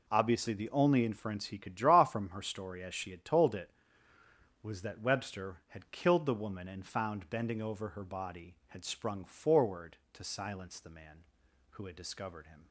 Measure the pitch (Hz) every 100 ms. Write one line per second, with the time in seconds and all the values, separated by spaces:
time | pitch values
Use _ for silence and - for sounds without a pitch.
0 | _ 107 113 117 - 101 107 143 143 135
1 | 117 107 110 104 - 104 - 92 131 175
2 | 147 110 95 95 - - 95 90 90 -
3 | 98 90 - 160 151 101 82 _ _ _
4 | _ _ _ _ _ _ 107 98 101 101
5 | 113 135 - 101 95 92 _ 101 - -
6 | 180 175 147 110 104 92 90 95 98 120
7 | 110 104 87 113 117 113 110 104 107 101
8 | 95 95 95 87 87 _ _ 95 - -
9 | 113 98 90 - 151 160 113 87 85 -
10 | _ - 98 - 98 95 90 - 87 80
11 | 78 82 _ _ _ _ _ - 98 85
12 | 87 - 95 85 78 76 82